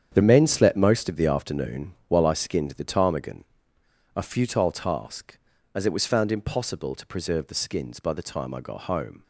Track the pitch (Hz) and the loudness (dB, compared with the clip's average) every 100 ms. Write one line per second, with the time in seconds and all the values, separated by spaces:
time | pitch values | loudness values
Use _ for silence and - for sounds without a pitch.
0 | _ - 104 131 156 - 104 - 98 113 | _ 4 8 8 6 4 4 6 4 4
1 | - 78 78 71 - 71 64 64 78 - | 0 0 0 0 -4 -6 -6 -8 -10 -14
2 | _ 87 80 80 - 87 73 - - 101 | _ 4 4 0 -2 -2 -2 -8 -4 0
3 | 92 78 - 50 _ _ _ _ _ _ | 2 0 -8 -14 _ _ _ _ _ _
4 | _ - - 123 123 - 90 - 92 71 | _ -8 -6 -4 0 2 0 0 -6 -6
5 | 55 - - _ _ _ _ 98 98 92 | -8 -18 -20 _ _ _ _ -2 -2 -2
6 | - 117 107 107 - 123 - 87 71 67 | 0 0 0 -2 -4 -6 -6 -8 -8 -10
7 | - 92 85 82 71 - - 92 62 - | -10 -8 -2 -4 -4 -8 -6 -6 -8 -8
8 | 82 78 - 80 65 64 - 50 - 87 | -6 -6 -6 -8 -8 -10 -10 -12 -6 -4
9 | 58 50 | -6 -14